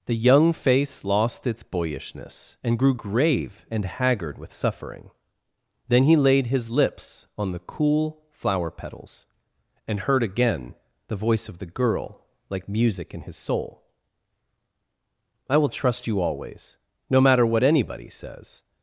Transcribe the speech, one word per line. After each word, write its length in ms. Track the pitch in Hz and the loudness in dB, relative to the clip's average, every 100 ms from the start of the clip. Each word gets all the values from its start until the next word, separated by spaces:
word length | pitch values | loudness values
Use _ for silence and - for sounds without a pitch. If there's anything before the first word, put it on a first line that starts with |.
The 100 | - | -4
young 360 | 117 117 143 165 | 2 6 6 6
face 520 | 160 139 131 143 - | 2 2 2 0 -6
lost 420 | 98 101 117 - | -2 0 0 -2
its 160 | 127 113 | -6 -6
boyishness 960 | - 90 85 69 - 71 55 - - - | -6 -2 -2 -4 -8 -12 -12 -14 -16 -8
and 160 | 123 117 | -2 2
grew 160 | 135 | 2
grave 720 | 123 101 107 160 110 67 - _ | 2 -2 0 2 0 -2 -10 _
and 160 | 110 | -4
haggard 520 | 92 - 127 113 82 71 | -4 -2 0 0 -4 -8
with 160 | 76 | -14
suffering. 580 | - 117 - 67 50 50 _ _ _ _ _ _ _ - | -4 -4 -4 -12 -12 -16 _ _ _ _ _ _ _ 0
Then 160 | 123 | 2
he 100 | 135 | 6
laid 320 | 160 135 135 120 | 4 6 2 2
his 240 | 131 113 | -2 0
lips 560 | 123 131 - - - - - | 0 0 -2 -12 -12 -14 -6
on 140 | 101 | -4
the 80 | 87 | -4
cool 640 | - - 151 151 156 156 _ | -10 -2 0 2 -2 -8 _
flower 400 | _ 113 95 82 | _ -2 0 -2
petals 560 | - 80 - - - - _ _ _ _ _ - | -6 -12 -12 -16 -18 -20 _ _ _ _ _ -6
and 140 | 101 | -4
heard 220 | - 135 | 0 0
again 520 | 110 101 120 80 62 - _ _ _ | 0 0 0 0 -6 -16 _ _ _
the 80 | 98 | -2
voice 320 | 110 113 - | 2 0 0
of 100 | 87 | -10
the 60 | |
girl 600 | 87 - 123 87 50 - _ _ _ | -12 -2 0 0 -4 -14 _ _ _
like 200 | 95 95 | -8 -2
music 440 | 107 117 95 - | 2 2 0 -8
in 100 | 85 | -10
his 120 | 78 | -10
soul:" 540 | - - 117 60 - _ _ _ _ _ _ _ _ _ _ _ _ _ _ _ _ - | -10 -4 -4 -4 -12 _ _ _ _ _ _ _ _ _ _ _ _ _ _ _ _ 0
I 80 | 143 | 2
will 120 | 147 | 2
trust 380 | - 131 - - | 0 0 0 -2
you 140 | 101 | 0
always, 560 | 85 71 62 - - _ _ _ _ | 0 -2 -8 -12 -20 _ _ _ _
no 100 | 131 | 4
matter 260 | 135 127 | 6 6
what 200 | 117 113 | 4 4
anybody 440 | 127 156 87 57 58 | 4 4 0 -6 -10
says 540 | - 67 - - - _ _ | -12 -12 -14 -18 -20 _ _